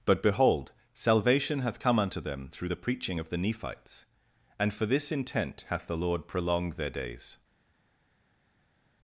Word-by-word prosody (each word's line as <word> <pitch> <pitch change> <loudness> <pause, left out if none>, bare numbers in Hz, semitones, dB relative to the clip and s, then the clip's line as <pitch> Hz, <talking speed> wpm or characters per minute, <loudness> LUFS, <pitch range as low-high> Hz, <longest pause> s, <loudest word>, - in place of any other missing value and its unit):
But - - +4
behold, - - +4 0.2
salvation 125 +6 +4
hath 120 -3 -2
come 120 -2 +4
unto 100 -2 -1
them 70 -2 -7
through 90 - -6
the 90 - -2
preaching 120 -9 -2
of 80 0 -7
the 85 - -2
Nephites; 110 +5 -5 0.6
and 105 0 +2
for 110 - -1
this 140 +7 +3
intent 135 -5 -2
hath - - -3
the 85 - -3
Lord 85 -2 -2
prolonged 85 -2 -1
their 75 -4 -3
days. 60 -3 -7
95 Hz, 150 wpm, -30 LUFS, 85-120 Hz, 0.6 s, But